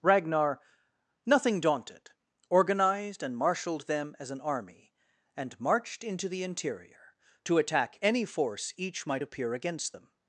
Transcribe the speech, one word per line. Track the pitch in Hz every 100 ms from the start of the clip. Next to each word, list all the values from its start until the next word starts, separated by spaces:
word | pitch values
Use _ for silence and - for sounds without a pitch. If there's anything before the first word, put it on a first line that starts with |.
Ragnar, | 175 196 160 156 147 135 _ _ _ _ _ _ -
nothing | 269 254 202
daunted, | 156 139 - - - _ _ _ _
organized | 180 190 196 190 196 208 196
and | 139 120
marshaled | 151 180 175 156
them | - 151 147 -
as | 131
an | 135
army, | 147 135 92 87 _ _ _ _ _ -
and | 131 -
marched | 127 226 233 -
into | 233 185 190
the | 185
interior | 185 175 151 98 - - - _ _ _
to | - 170
attack | 151 156 120 -
any | 202 247
force | 208 - 131 104 - -
each | 185 - 156
might | 135
appear | 139 - 120
against | 123 175 160 -
them. | - 127 _